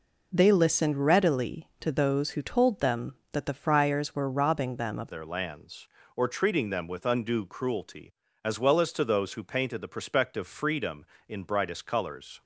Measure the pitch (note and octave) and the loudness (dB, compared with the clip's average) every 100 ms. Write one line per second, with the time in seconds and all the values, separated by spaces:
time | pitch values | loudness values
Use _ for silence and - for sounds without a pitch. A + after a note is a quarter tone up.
0 | _ _ _ F3+ F#3+ G3 E3 - D3+ C#3 | _ _ _ 4 6 8 4 4 0 2
1 | C#3+ F#3+ F#3 C3 B2 - - _ E3 C#3+ | 4 4 4 2 -2 -6 -14 _ -4 0
2 | C#3 C#3 D3 - C#3 - B3 G#3 - A#2+ | 2 0 -2 -4 -4 2 2 2 -2 -2
3 | B2 - _ D3 C#3+ C3+ - D3 D3 C#3+ | -6 -12 _ -4 -4 -4 2 4 4 0
4 | D3 - C#3 C3+ C#3+ D#3 B2+ B2 A#2 A2+ | -2 -4 -2 0 0 0 -2 -4 -6 -6
5 | A2+ E2 D#2+ F2+ F2 D2+ E2 - - _ | -8 -10 -6 -4 -4 -8 -16 -20 -20 _
6 | _ - B2 - G3+ F3 G#2+ F#2+ E2 F2+ | _ -4 -2 0 0 0 -2 -4 -4 -4
7 | B2 B2 A2 A#2 F#2+ - B2+ A2 - - | -2 -2 0 -2 -4 -6 -4 -4 -8 -18
8 | E2 _ _ _ A2 G#2+ C3 E3 E3 - | -20 _ _ _ -6 2 4 4 2 0
9 | A#2+ G2+ G2 - G2+ C3 C3 A2+ - A2 | 2 2 2 -8 -6 -4 -4 -6 -8 -10
10 | - C#3 B2 A2 F2+ - D3+ D#3 F#2+ D2+ | -2 0 0 -4 -10 -4 -4 -2 -6 -8
11 | D2 _ _ G#2 F2+ G#2 F#2 E2+ - A#2 | -18 _ _ -10 -2 -2 -2 -6 -4 -4
12 | F2 C#2 - - | -4 -10 -16 -20